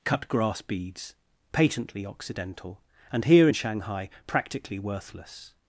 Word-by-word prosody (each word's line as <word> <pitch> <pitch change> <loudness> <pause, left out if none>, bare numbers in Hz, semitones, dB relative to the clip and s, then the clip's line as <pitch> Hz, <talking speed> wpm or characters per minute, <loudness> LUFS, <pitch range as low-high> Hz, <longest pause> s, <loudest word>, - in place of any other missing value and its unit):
Cut - - -1
grass 110 -1 0
beads, 90 -2 -8 0.4
patently 120 -10 +1
Occidental, 95 -1 -10 0.3
and 120 -2 -2
here 165 0 +10
in 150 - +6
Shanghai 100 -4 -4 0.2
practically 100 - -3
worthless! 100 -1 -10
100 Hz, 115 wpm, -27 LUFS, 95-115 Hz, 0.4 s, here